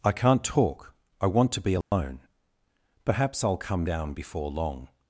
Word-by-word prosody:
'I 105 Hz, -, +4 dB
can't 125 Hz, +4 st, +5 dB
talk. -, -, 0 dB, 0.2 s
I 95 Hz, -, +2 dB
want 120 Hz, +6 st, +4 dB
to 125 Hz, -, -1 dB
be 95 Hz, -3 st, +1 dB
alone. 85 Hz, -8 st, -2 dB, 0.8 s
Perhaps 135 Hz, +1 st, +1 dB
I'll 95 Hz, -2 st, +2 dB
come 90 Hz, -5 st, -3 dB
down 80 Hz, -3 st, -3 dB
before 75 Hz, +1 st, -7 dB
long. 70 Hz, -4 st, -5 dB
90 Hz, 165 wpm, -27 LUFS, 75-110 Hz, 0.8 s, can't